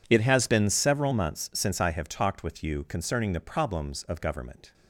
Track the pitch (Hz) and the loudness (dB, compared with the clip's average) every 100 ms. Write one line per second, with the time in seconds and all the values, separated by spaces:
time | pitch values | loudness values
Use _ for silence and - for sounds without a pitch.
0 | - 117 117 131 - 110 104 - 143 143 | 6 4 6 4 4 4 4 2 2 2
1 | 139 120 80 - - - 104 - 87 80 | 0 0 0 -4 -10 -4 -2 0 0 0
2 | 80 - 98 - 82 - 80 73 71 87 | -8 -2 -2 -2 -10 -6 -4 -4 -4 -6
3 | - 123 107 85 - - 147 85 71 69 | -2 -2 0 -2 -4 -4 -2 -2 -4 -8
4 | - 87 80 69 62 - - _ | -8 -4 -4 -4 -10 -14 -20 _